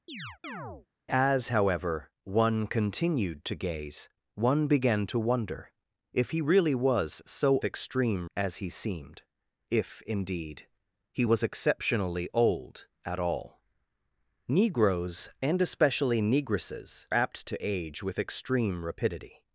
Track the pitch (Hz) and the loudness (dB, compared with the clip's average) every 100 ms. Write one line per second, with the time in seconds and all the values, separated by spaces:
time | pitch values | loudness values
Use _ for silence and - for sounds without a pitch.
0 | - 240 - - 294 208 131 - _ _ | -14 -12 -14 -12 -10 -10 -10 -12 _ _
1 | - 131 135 135 123 117 101 90 87 80 | -2 2 2 2 2 2 4 2 -2 -4
2 | - _ - 104 113 110 107 117 104 - | -8 _ -2 2 4 2 0 0 0 0
3 | 170 151 92 78 - 82 92 80 76 - | 0 2 -2 -4 -8 -4 -4 -4 -6 -8
4 | - _ _ - 117 151 147 143 123 107 | -10 _ _ 0 2 2 2 2 4 2
5 | 101 120 110 123 104 71 - _ _ _ | 0 0 0 0 -2 -6 -12 _ _ _
6 | _ - 123 165 143 190 165 131 131 113 | _ -2 0 -2 4 4 4 2 2 2
7 | 80 - - - 139 135 101 - - 131 | 0 -2 -2 2 4 4 2 -2 -2 0
8 | 123 95 85 - 98 - 92 - 113 87 | 2 0 -2 -2 -2 -2 -4 -4 -4 -4
9 | 73 82 _ _ _ _ _ 113 - - | -10 -18 _ _ _ _ _ 0 0 -10
10 | - 104 92 90 78 73 - _ _ _ | -6 -4 -2 -4 -6 -12 -18 _ _ _
11 | _ - 120 113 110 - 151 - - 117 | _ -2 4 4 2 2 2 2 0 0
12 | 92 87 87 113 117 85 - - - _ | 0 -2 -2 4 4 2 -6 -16 -20 _
13 | - 90 87 73 - _ _ _ _ _ | -6 -2 0 -2 -6 _ _ _ _ _
14 | _ _ _ _ - 147 226 131 104 90 | _ _ _ _ 0 2 2 4 2 2
15 | 90 85 - _ 135 175 180 - 147 - | 0 -2 -2 _ -2 0 0 2 2 2
16 | 131 117 104 139 135 101 - 60 - - | 0 2 2 2 0 -2 -2 -6 -10 -12
17 | - 117 127 - - - 101 98 80 73 | -4 -2 -2 -6 -8 -6 -2 -2 -4 -4
18 | 95 92 98 - - 127 110 87 82 - | -4 -4 -4 -4 0 0 2 -2 -6 -2
19 | 113 85 - - _ | -2 -4 -12 -20 _